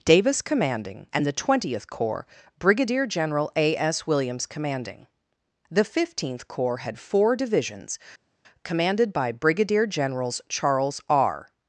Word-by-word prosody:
Davis 195 +13 +6
commanding, 125 - -2
and 145 - +1
the 145 - 0
Twentieth 270 - 0
Corps, - - -4 0.3
Brigadier 245 +8 +3
General 155 - -1
A 155 0 +3
S 160 +1 -1
Williams 130 -5 0
commanding. 140 -5 -6 0.6
The 210 - +4
Fifteenth 215 - -3
Corps 125 -2 -2
had 110 -4 -8
four 210 +5 +3
divisions, 125 - -2 0.6
commanded 190 +6 +1
by 125 -9 -1
Brigadier 210 - +2
Generals 130 -8 -2
Charles 140 -1 0
R. - - +2
155 Hz, 125 wpm, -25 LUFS, 130-210 Hz, 0.6 s, Davis